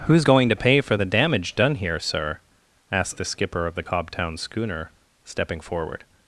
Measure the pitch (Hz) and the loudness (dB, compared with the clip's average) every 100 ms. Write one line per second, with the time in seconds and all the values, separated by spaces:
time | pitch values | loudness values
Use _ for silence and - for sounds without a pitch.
0 | - 165 139 131 123 107 127 139 - 107 | 6 4 8 6 6 2 4 4 2 0
1 | 95 104 151 117 87 - 127 135 87 80 | 2 2 2 0 -2 0 0 0 -4 -4
2 | - 80 76 78 _ _ _ _ _ 98 | -4 -4 -4 -8 _ _ _ _ _ -2
3 | 90 - 92 - 98 87 85 85 - 90 | -2 -6 -8 -4 -4 -2 -4 -6 -4 -4
4 | 82 - 85 80 - 107 113 80 80 _ | -4 -6 -6 -6 -8 -6 -6 -8 -10 _
5 | _ _ - - 87 82 - 85 80 - | _ _ -12 -6 -6 -6 -6 -6 -6 -10
6 | - _ | -16 _